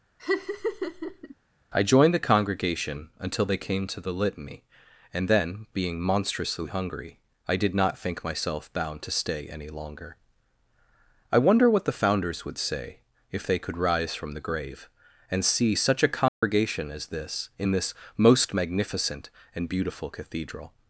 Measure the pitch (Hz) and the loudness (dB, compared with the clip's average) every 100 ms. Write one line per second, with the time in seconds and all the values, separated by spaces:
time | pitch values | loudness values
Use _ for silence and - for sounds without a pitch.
0 | _ _ - 381 - 403 453 - 320 - | _ _ -2 -2 -2 -4 -4 -4 -8 -6
1 | 320 - - - _ _ _ 98 98 131 | -12 -12 -20 -20 _ _ _ -2 4 6
2 | 156 175 - 107 101 92 90 82 - 73 | 6 4 4 2 2 -2 -2 -2 -4 -6
3 | 78 _ 92 - 101 98 - 95 95 - | -10 _ -6 -2 0 0 -2 -2 -2 -6
4 | 92 90 101 - 71 - _ - - - | -6 -2 -2 -2 -14 -14 _ -20 -20 -20
5 | - 90 92 107 85 101 110 98 90 85 | -8 -4 4 4 2 -6 -8 -4 -2 0
6 | 90 98 95 - 85 - 80 95 92 69 | 2 2 0 -4 -4 -4 -4 -4 -4 -6
7 | 76 - _ _ - 92 98 95 92 - | -10 -16 _ _ -4 0 2 4 2 0
8 | 92 87 82 80 87 76 - 87 80 76 | -6 -4 -6 -4 -4 -4 -6 -6 -4 -6
9 | - - - 76 71 78 76 76 76 73 | -4 -4 -2 -6 -6 -10 -10 -8 -8 -10
10 | 82 - _ _ _ _ _ _ _ _ | -14 -16 _ _ _ _ _ _ _ _
11 | _ _ _ 120 143 226 247 208 - - | _ _ _ 4 6 6 6 6 2 2
12 | 101 101 87 82 - 76 - 73 62 - | 2 4 0 -4 -8 -6 -4 -4 -6 -14
13 | _ _ _ 95 - 90 - 85 90 85 | _ _ _ -6 0 0 -2 0 2 2
14 | 82 - 76 76 78 80 71 64 - _ | 0 -4 -8 -6 -4 -4 -6 -12 -18 _
15 | - _ _ 95 - - 117 98 - 135 | -20 _ _ 0 0 2 2 4 2 4
16 | 143 - 127 _ 104 104 110 - 76 76 | 2 2 0 _ 2 2 0 -4 -6 -8
17 | - 78 76 - - - 92 95 - - | -8 -8 -6 -10 -10 -4 0 0 -2 -10
18 | - - 113 127 - 98 85 92 104 95 | -12 6 8 8 4 -2 0 -2 -2 -4
19 | - 73 - - - 87 85 92 92 - | -4 -6 -12 -20 -12 -6 -2 0 -2 -4
20 | 76 - - 82 78 78 78 _ | -8 -8 -8 -6 -6 -10 -12 _